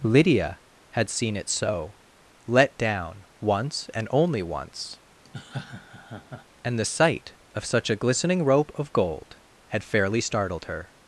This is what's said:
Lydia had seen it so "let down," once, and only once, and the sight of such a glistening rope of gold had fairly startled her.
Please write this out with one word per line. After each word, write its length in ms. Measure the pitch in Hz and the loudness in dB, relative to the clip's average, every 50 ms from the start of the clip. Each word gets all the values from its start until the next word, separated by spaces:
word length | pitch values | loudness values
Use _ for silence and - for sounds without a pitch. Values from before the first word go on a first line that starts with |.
| - | 2
Lydia 540 | 110 113 139 165 185 143 101 82 80 - - - - _ _ - _ | 6 6 6 6 6 4 4 2 -2 -6 -12 -18 -20 _ _ -20 _
had 200 | - 110 113 - | -2 -2 -2 -2
seen 260 | - - 120 110 104 | -2 -4 -2 -2 -4
it 120 | 98 - - | -4 -4 -6
so 460 | - - 120 107 107 87 78 101 - - - _ _ _ _ _ _ _ - | -4 -2 -2 -2 -2 -2 -6 -8 -12 -20 -20 _ _ _ _ _ _ _ -6
"let 300 | - 117 127 139 - - - | 2 6 6 6 4 2 -2
down," 480 | 117 110 107 95 85 82 90 101 - - - _ | -2 -2 0 -2 -6 -8 -12 -16 -20 -20 -14 _
once, 520 | 107 104 101 98 120 147 - - - - - | 0 2 2 2 0 -4 -6 -8 -12 -8 -6
and 140 | 113 113 - | -6 -4 0
only 320 | - 139 165 180 151 107 | 2 2 2 2 0 -2
once, 540 | 90 82 82 69 67 - - - - - - - _ - - _ _ - - - - - - - - - 123 104 - - - - - - 113 98 - - 123 113 - _ _ - - | -4 -4 -6 -8 -8 -10 -14 -14 -14 -14 -16 -20 _ -20 -20 _ _ -16 -16 -16 -16 -10 -12 -12 -10 -10 -16 -18 -18 -20 -20 -20 -18 -18 -18 -18 -16 -18 -18 -20 -20 _ _ -8 -6
and 140 | 123 120 113 | -4 -2 0
the 80 | 104 | -2
sight 480 | - - - 160 165 120 - - - - - - - - | -2 2 4 4 4 4 -2 -8 -16 -20 -20 -20 -10 -10
of 100 | 107 - | -10 -4
such 240 | - - 117 - - | 0 0 0 2 0
a 60 | 110 | -2
glistening 480 | 101 - 120 127 - - 170 185 185 156 | 0 2 0 0 2 0 0 0 2 4
rope 260 | 135 135 143 151 - - | 4 4 4 4 0 -4
of 160 | - 147 - | -8 -8 0
gold 460 | - 120 95 85 76 - - - - - - _ _ _ _ - | 2 2 2 2 -2 -8 -12 -18 -20 -20 -20 _ _ _ _ -6
had 140 | - 110 | -6 -6
fairly 380 | - - - 110 98 98 107 117 | -4 0 2 2 2 2 0 -2
startled 460 | 110 - - 110 98 90 90 82 - | -2 -2 -2 -2 -2 -2 -6 -8 -8
her. 260 | - 85 80 80 - _ _ _ | -8 -10 -10 -10 -14 _ _ _